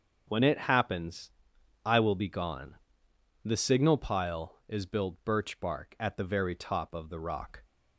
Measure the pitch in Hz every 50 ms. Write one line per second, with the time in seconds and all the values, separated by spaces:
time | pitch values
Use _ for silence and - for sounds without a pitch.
0 | _ _ _ _ _ _ 104 113 127 143 147 - - - 131 123 120 - 95 87
1 | 85 82 - - - - _ _ _ _ _ _ _ _ _ _ _ 110 117 117
2 | 110 107 101 90 104 90 - 95 87 85 76 65 69 71 - _ _ _ _ _
3 | _ _ _ _ _ _ _ _ _ 110 113 - - - 131 127 143 160 156 -
4 | - - 107 95 90 87 85 82 80 - - _ _ - 110 104 95 87 - 104
5 | 98 92 87 _ _ 113 107 107 101 - - _ - 90 78 69 - _ - _
6 | 113 101 - - 101 87 104 98 95 90 87 - - - 101 87 80 _ - 82
7 | 80 78 85 80 80 85 82 67 - - - - - _ _ _ _ _ _